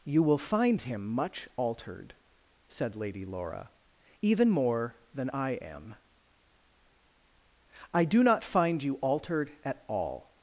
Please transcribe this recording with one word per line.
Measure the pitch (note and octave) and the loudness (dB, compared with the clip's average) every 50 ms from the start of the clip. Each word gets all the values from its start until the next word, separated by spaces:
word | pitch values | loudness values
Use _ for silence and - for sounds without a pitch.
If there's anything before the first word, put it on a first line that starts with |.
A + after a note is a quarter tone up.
| _ | _
"You | D3 C#3+ D#3+ E3 | 2 4 4 6
will | D3+ D3+ | 6 4
find | C#3+ - - G#3+ G#3 A#3+ B3 A#3 F3+ | 2 2 0 0 2 4 2 2 0
him | - B2+ A#2+ G#2 G2 | -2 -6 -6 -6 -4
much | G#2+ A2+ B2 D3 F#3 - - - - _ | -2 -2 -2 -2 -4 -6 -12 -14 -10 _
altered," | - B2+ A#2 A2+ - - A2 F#2 F#2+ G2 - - _ _ _ _ _ _ _ _ _ _ | -2 -2 -2 -2 -4 -10 -12 -12 -12 -14 -18 -20 _ _ _ _ _ _ _ _ _ _
said | _ - - C3+ A#2 G#2 | _ -6 -4 -4 -4 -4
Lady | G#2+ G#2+ G2+ F#2+ G2 F#2+ | -4 -6 -6 -6 -8 -8
Laura, | F#2 F#2+ F#2 F2 E2 - G1+ - - _ _ _ _ _ _ _ _ - _ | -8 -6 -6 -6 -6 -8 -10 -12 -16 _ _ _ _ _ _ _ _ -10 _
"even | - G#3 A3+ F#3+ A#3+ A#3 | 2 2 4 6 4 4
more | G3 D3+ C3 A#2+ A#2 A#2 A#2 A#2+ - - - _ - | 4 4 4 2 2 0 -2 -4 -8 -14 -20 _ -8
than | C3+ B2+ C3 | -6 -6 -4
I | C3+ C3+ C3+ C3+ | -4 -4 -4 -4
am." | B2+ - - E2 D2+ C#2+ D#2 A2 G#2+ - _ _ _ _ _ _ _ _ _ _ _ _ _ _ _ _ _ _ _ _ _ _ _ _ _ _ _ _ _ _ _ _ _ _ - - - - | -4 -6 -8 -12 -12 -14 -14 -16 -18 -18 _ _ _ _ _ _ _ _ _ _ _ _ _ _ _ _ _ _ _ _ _ _ _ _ _ _ _ _ _ _ _ _ _ _ -20 -20 -16 -2
"I | - F3 E3+ | 2 2 2
do | D3+ F3+ A#3 B3 | 4 4 6 6
not | B3 A3 - | 6 4 4
find | - - - F#3+ E3+ E3+ E3+ D3+ | 0 0 2 2 4 4 2 0
you | C#3 C#3 C3+ | -2 -2 -2
altered | - - C3 C#3 D#3 - - E3+ D#3 D3 C#3+ - - - | -2 0 0 0 0 0 -2 -2 -2 -2 -4 -8 -10 -8
at | C#3 C3 - - | -8 -8 -8 -8
all." | - A2+ G2 E2+ C#2+ C2 B1 - _ _ _ | -4 -4 -2 -2 -4 -6 -10 -14 _ _ _